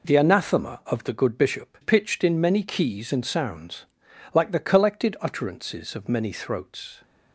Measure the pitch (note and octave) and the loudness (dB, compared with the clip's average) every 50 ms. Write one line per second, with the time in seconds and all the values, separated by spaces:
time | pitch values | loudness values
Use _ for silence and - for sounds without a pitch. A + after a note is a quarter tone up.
0 | - - C#3+ C#3+ D3 E3 G3 G3+ - - - D3 - A2+ A2+ - _ - C#3 A#2 | 2 4 4 6 6 6 4 4 4 0 0 0 0 -4 -10 -14 _ -6 -6 -4
1 | - - A#2 - C3+ B2 A#2 - C#3+ C3 - - - _ _ _ _ - A3 G#3+ | -4 -6 0 0 0 0 2 2 0 0 0 -8 -12 _ _ _ _ 2 2 2
2 | G#3+ - - - - F3 E3+ D#3+ E3 F3 F#3+ G#3+ G3+ G#3 - - E3+ B2 G2 G2+ | 2 0 -4 0 0 0 2 2 2 2 2 0 -2 -4 -2 -2 -2 -2 -2 -6
3 | A2+ - C#3+ B2+ B2 - - E3+ D3 A2 E2+ D#2+ D#2+ E2 - - - _ _ _ | -6 -4 -4 -4 -4 -2 -4 -4 -4 -4 -8 -10 -14 -16 -16 -18 -18 _ _ _
4 | _ _ - - - - - D#3+ E3 - F3 D#3+ - - - G3 G3+ G#3 G#3 _ | _ _ -20 -20 -20 2 2 2 2 2 -4 -6 0 4 4 4 4 4 0 _
5 | - A3 F#3 - - - - - B2+ F#2+ F2 - - - - E2+ D#2+ - - A2 | -2 -2 -2 -4 -8 -8 -6 -6 -6 -6 -8 -10 -12 -12 -12 -12 -12 -10 -12 -10
6 | F#2+ - A#2+ A#2 A2 G#2 F2 - - - A2+ F2+ D2+ _ - - - - - - | -4 -2 -2 -2 -2 -4 -6 -8 -6 -6 -6 -6 -6 _ -18 -18 -18 -18 -20 -20
7 | _ _ _ _ _ _ | _ _ _ _ _ _